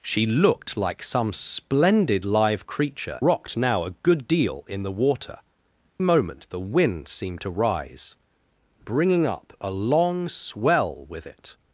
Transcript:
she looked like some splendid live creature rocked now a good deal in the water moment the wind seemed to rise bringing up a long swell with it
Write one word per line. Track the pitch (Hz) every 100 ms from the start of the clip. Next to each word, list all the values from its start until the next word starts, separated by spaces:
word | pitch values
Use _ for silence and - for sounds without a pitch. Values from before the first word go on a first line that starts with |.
she | - 110
looked | 110 120 185 117 -
like | - 92 -
some | - 123 110
splendid | - - - _ 135 175 214 185 98
live | 98 107 107 104
creature | - - 147 - - 67
rocked | 156 165 - 117
now | 127 101
a | 85
good | 90 170 165 120
deal | 170 113 69 -
in | 98
the | 98
water | 98 131 - - - _ _ _ _ _ -
moment | 185 165 90 69 -
the | 90
wind | 95 143 151 85 71
seemed | - 92 87
to | 101
rise | 90 113 85 69 65 - - _ _ _ _ _ _
bringing | - 123 180 180 151
up | 90 _ -
a | 98
long | 95 110 151 175 180 175
swell | - - 107 123 170 92 67 71
with | 80 73
it | - - - _